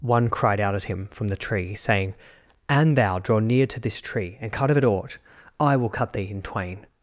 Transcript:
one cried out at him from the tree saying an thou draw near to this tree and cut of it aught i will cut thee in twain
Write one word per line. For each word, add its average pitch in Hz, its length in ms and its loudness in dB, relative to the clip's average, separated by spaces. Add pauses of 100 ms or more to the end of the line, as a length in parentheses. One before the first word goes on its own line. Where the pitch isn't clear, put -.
one 120 280 2
cried 104 300 0
out 101 160 0
at 98 100 -6
him 95 220 -6
from 107 220 -6
the 95 60 -2
tree 95 400 -6
saying 95 380 0 (540)
an 147 280 4
thou 98 240 2
draw 107 200 2
near 120 280 4
to - 120 -8
this 113 220 -6
tree 95 400 -8
and 110 100 -8
cut 139 200 0
of 151 80 4
it 131 80 4
aught 101 340 0 (420)
i 143 160 4
will 120 120 0
cut - 240 -4
thee 98 180 -4
in 98 120 -8
twain 95 440 -8 (160)